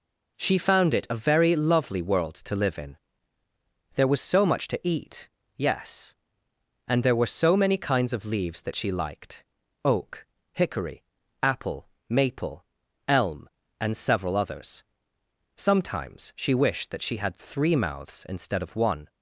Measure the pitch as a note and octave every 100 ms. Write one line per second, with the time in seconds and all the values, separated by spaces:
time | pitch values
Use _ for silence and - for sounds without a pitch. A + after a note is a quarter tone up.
0 | _ _ _ _ - F#3 - F#3+ F3 A#2
1 | - A2+ D3+ D#3 E3+ D#3+ D3+ E3 - F#2+
2 | F2 F#2+ D#2+ - - G2+ G2+ E2 C#2+ C2+
3 | _ _ _ _ _ _ _ _ _ -
4 | C3+ C#3 - F#3 G3 G2 - - F3+ D#3+
5 | - - - _ _ - C3+ - - -
6 | - _ _ _ _ _ _ _ - B2
7 | B2+ A#2 A#2 - D#3+ G3 G3 F#3+ - B2+
8 | B2 A2+ G#2+ G#2+ F2 - - - G2+ F#2
9 | D#2 - - - _ _ _ _ C#3+ A2
10 | - - - _ _ - F3+ - E2 -
11 | _ _ _ _ C3+ C3 F#2+ D2 - _
12 | _ A#2+ C3+ - E2 D2 _ _ _ _
13 | - C#3 G2 D2 - _ _ _ G#2+ A2
14 | - A2 F#2 G2 G2 C#2+ - - _ _
15 | _ _ _ _ _ - - G3 F3+ F2
16 | C2 G1+ - - - B2+ C3+ - - -
17 | - A2 G2 - - - D#3 D#3 F2+ C#2+
18 | D2 - - F#2 - F#2+ E2+ A2 A2+ D2+
19 | D2+ _